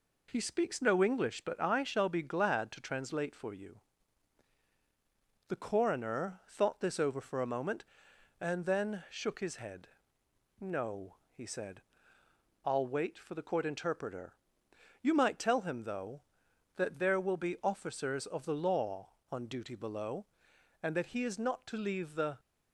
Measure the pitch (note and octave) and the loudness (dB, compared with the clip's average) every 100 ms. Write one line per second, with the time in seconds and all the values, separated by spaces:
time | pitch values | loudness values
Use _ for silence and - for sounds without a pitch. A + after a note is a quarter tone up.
0 | _ _ - A#3+ - - E4+ - B3 F#3 | _ _ -4 -4 -2 0 0 2 4 6
1 | G3 C4 B2+ - - - E3 A#3+ C#4 A3 | 6 4 0 -2 -6 -2 2 2 2 2
2 | G3 E3+ D3 E3 G3+ B2 A2 - - C3 | 2 2 -2 2 4 2 0 -8 -4 -4
3 | C3 D#3 D3 - A2+ G2 G2 G#2+ _ _ | -2 -2 -2 -4 -8 -8 -14 -18 _ _
4 | _ _ _ _ _ _ _ _ _ _ | _ _ _ _ _ _ _ _ _ _
5 | _ _ _ _ _ F#3 - G#3+ A#3 C#3 | _ _ _ _ _ -8 2 4 4 2
6 | A2+ A#2 F#3+ F#3 - - G#3 - F#3 - | 0 0 -2 -6 -20 2 2 4 -2 2
7 | D3 C3+ - C3+ B2 A#2+ D3+ A3+ - - | 0 0 -4 -2 0 0 -2 -4 -8 -20
8 | - - _ _ E3+ F3+ F3 G3 G#3 G#3 | -20 -20 _ _ -4 -2 2 2 0 -4
9 | - - A#3 - F#3 C3 A2 F#2+ - _ | -10 -4 -4 -2 -6 -6 -10 -10 -16 _
10 | _ _ _ _ _ _ F#3+ E3 A#2 G2+ | _ _ _ _ _ _ -4 -2 -2 -4
11 | F#2+ - _ - A#2 - G2+ F#2 _ _ | -10 -16 _ -14 -10 -8 -8 -12 _ _
12 | _ _ _ _ _ _ C#3+ C3+ B2+ C#3+ | _ _ _ _ _ _ 2 2 2 0
13 | E3+ - - D#3+ - E3 D#3 C#3+ E3+ D#3 | 0 -4 -10 -10 0 0 0 -2 -2 -2
14 | A#2+ F#2 F2+ _ _ _ _ _ - _ | -4 -8 -12 _ _ _ _ _ -20 _
15 | C4 D#4+ B3 - A3 B3 F3+ B2 A2 G2+ | 4 6 4 4 2 2 2 -4 -4 -4
16 | F#2+ C#3+ _ _ _ _ _ - F#3 C#3 | -6 -10 _ _ _ _ _ -2 -2 2
17 | F#3 F#3+ F#3 F#3 F3 - G3 G3 D#3 - | 2 4 2 0 0 0 0 0 -6 -4
18 | C#3 C3+ - D#3+ C#3 D3 F3+ F3 G#2+ F#2+ | -2 -2 -2 -4 -2 0 4 2 2 -4
19 | F#2+ _ _ B2+ A#2+ B2+ A2+ A#2 A2+ G#2+ | -10 _ _ -6 -4 -6 -6 -6 -4 -4
20 | G#2+ D3+ - _ _ _ _ _ D#3+ D#3+ | -4 -4 -8 _ _ _ _ _ -2 0
21 | E3+ B3 B3 G3 A#3+ - - A3 G3+ F#3+ | -2 -2 -2 0 -2 -2 -6 -4 -2 -2
22 | D#3+ D3+ D3+ C#3 _ _ _ | -2 0 0 -2 _ _ _